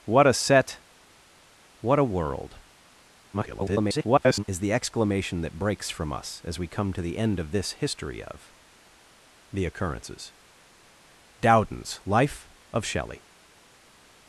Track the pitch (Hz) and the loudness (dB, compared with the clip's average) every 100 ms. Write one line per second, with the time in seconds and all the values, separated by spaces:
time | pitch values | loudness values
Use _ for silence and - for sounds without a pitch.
0 | - 120 143 117 - 135 - - - - | 4 6 6 4 6 6 6 -8 -20 -20
1 | - - - - - - - - 110 143 | -20 -20 -20 -20 -20 -20 -20 -6 2 4
2 | 135 92 76 67 - - - - - - | 4 2 -2 -4 -8 -16 -20 -20 -20 -20
3 | - - - 101 - - 98 101 104 120 | -20 -20 -8 -6 -6 -4 0 2 2 0
4 | 107 135 - 113 101 90 101 120 - 117 | 2 4 4 2 -4 -2 0 0 0 0
5 | 107 98 90 90 80 80 101 98 - - | 2 2 0 -4 -4 -2 -2 -2 -6 -6
6 | 78 67 - - 82 82 87 - 98 92 | -6 -6 -8 -12 -10 -6 -6 -4 -4 -2
7 | 85 - 113 90 78 98 90 - 147 - | -4 -2 0 0 -2 -2 -4 -4 -6 -6
8 | 78 57 50 - - - - - - - | -8 -10 -12 -16 -20 -20 -20 -20 -20 -20
9 | - - - - - 98 85 - 90 64 | -20 -20 -20 -20 -8 -4 -4 -2 -4 -4
10 | - - - - - - - - - - | -10 -14 -16 -20 -20 -20 -20 -20 -20 -20
11 | - - - - 117 113 101 62 55 - | -20 -20 -20 0 6 6 4 -6 -10 -10
12 | - 107 143 - - - - 117 - 80 | 0 2 2 -2 -20 -20 -6 -4 -2 -4
13 | 58 62 - - - - - - - - | -6 -12 -20 -20 -20 -20 -20 -20 -20 -20
14 | - - | -20 -20